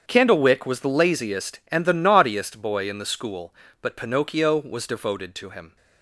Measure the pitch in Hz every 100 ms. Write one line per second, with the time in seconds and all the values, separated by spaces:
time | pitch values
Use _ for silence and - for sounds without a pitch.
0 | - 247 254 175 135 - 135 123 139 139
1 | 175 156 113 95 - - _ 160 175 170
2 | 175 202 139 104 - 110 107 104 98 101
3 | 101 - 117 95 85 _ - _ 120 -
4 | 117 131 147 156 156 156 139 117 - 117
5 | 113 98 92 90 95 90 82 _ _ _